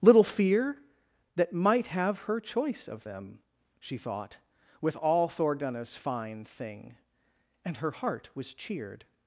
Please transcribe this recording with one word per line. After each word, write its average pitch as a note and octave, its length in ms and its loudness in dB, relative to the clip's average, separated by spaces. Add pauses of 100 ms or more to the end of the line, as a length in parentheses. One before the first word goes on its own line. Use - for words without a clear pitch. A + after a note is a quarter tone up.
Little A3 220 10
fear G#3+ 560 2 (560)
that E3+ 180 2
might G#3 340 2
have F#3 340 -2
her A3+ 180 -4
choice B3+ 480 -4
of A2 180 -12
them, G2 360 -12 (400)
she - 180 -10
thought, G#2 400 -8 (440)
with D#3+ 140 0
all E3 320 2
Thorgunna's C#3 720 -4
fine A2 480 -6
thing; A2+ 500 -14 (720)
and E3 120 -6
her D3 140 -4
heart C#3+ 460 -6
was C3 180 -10
cheered. A2 520 -10 (200)